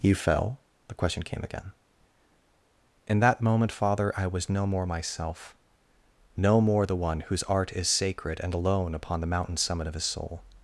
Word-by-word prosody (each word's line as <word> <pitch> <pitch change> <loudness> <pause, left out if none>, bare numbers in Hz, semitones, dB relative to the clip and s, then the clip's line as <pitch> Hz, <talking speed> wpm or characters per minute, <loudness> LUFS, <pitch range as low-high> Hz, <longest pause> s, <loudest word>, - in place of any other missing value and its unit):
"You 100 0 +6
fell?" 90 - 0 0.3
the - - -13
question - - -1
came - - -8
again. - - -10 1.3
"In 105 -1 +2
that 120 +1 +5
moment, 115 -1 +3
father, 100 0 0
I 95 -2 -1
was 90 -1 -3
no 100 0 0
more 95 -2 -1
myself, 85 -1 -6 0.8
no 105 +4 +6
more 105 -2 +4
the 95 -1 -1
one 80 -3 -2
whose 90 +3 -2
art 95 -1 0
is 90 -1 +1
sacred 95 -4 +1
and 90 +1 -4
alone 90 -1 0
upon 80 +2 -5
the 85 - -4
mountain 90 0 -2
summit 85 -2 0
of - - -7
his 80 +2 -2
soul. - - -5
95 Hz, 180 wpm, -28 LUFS, 85-100 Hz, 1.3 s, You